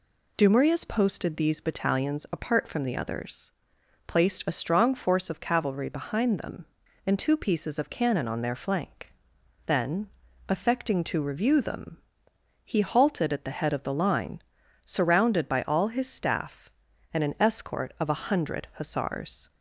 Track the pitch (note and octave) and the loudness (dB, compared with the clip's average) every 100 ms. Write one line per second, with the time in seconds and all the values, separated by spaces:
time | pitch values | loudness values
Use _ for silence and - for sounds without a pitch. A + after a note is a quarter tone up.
0 | _ _ _ - G3+ A3 D4+ E4+ - - | _ _ _ 4 6 6 4 2 0 0
1 | G3 - F3 D#3 D#3 D#3 - - C#3 C3 | 2 2 -2 0 0 0 -4 -4 -2 0
2 | C#3 D3 - - - A#3 - D#3 C3 - | 0 -2 -6 -10 0 0 0 -4 -2 -4
3 | - - - - - _ _ _ _ _ | -4 -6 -8 -14 -16 _ _ _ _ _
4 | - E3+ F3+ - - D#3+ - E3+ A#3+ B3+ | -2 2 2 0 -4 -4 0 2 4 2
5 | - F#3 - D#3 - E3+ D3+ C3+ C3+ C3+ | 0 0 0 -8 0 0 0 -4 -6 -8
6 | - G#3+ B3 G3+ - - - _ _ _ | -4 0 2 0 -2 -12 -16 _ _ _
7 | - G3 - D#4 - E3 D#3+ D3 D3 - | -2 0 2 2 2 0 -2 -4 -6 0
8 | A#3+ G3+ A#2+ A2+ A#2+ B2 - F#3+ - _ | 2 2 0 -2 -2 -4 -2 -2 -4 _
9 | - _ _ _ _ _ - C#3 A#2+ F3+ | -20 _ _ _ _ _ 0 0 0 -4
10 | G#3+ _ - _ - F#3+ - B3 - F#3+ | -6 _ -20 _ -4 0 2 0 0 0
11 | E3 D#3+ C#3+ C#3 A3+ D4+ - - - E3 | 0 -2 -2 0 2 2 2 -6 -10 -18
12 | _ _ _ _ _ _ _ G#3+ G3+ A#3+ | _ _ _ _ _ _ _ 0 2 4
13 | D4 - - D3 - C3+ D3+ C#3+ - C#3 | 4 2 0 0 -4 -2 -2 0 -2 0
14 | G3 C#3 E2 - _ _ _ _ - - | 2 0 -2 -12 _ _ _ _ -6 0
15 | E3+ F3 A#3 G3 C#3 C3 - D3+ G#3+ A#3 | 4 4 4 2 0 -2 2 0 2 -2
16 | C4 - D3 A2 - - - _ _ _ | -4 -4 -2 -2 -4 -16 -20 _ _ _
17 | _ D#3 D3 - A3 - - - C3 - | _ -2 -2 2 2 2 -6 -8 -8 -4
18 | D3+ D3 - F#3 D3+ - - - D3+ C#3 | -2 -2 0 0 0 -4 -10 -12 -6 -4
19 | - - - - - _ | -4 -6 -8 -10 -12 _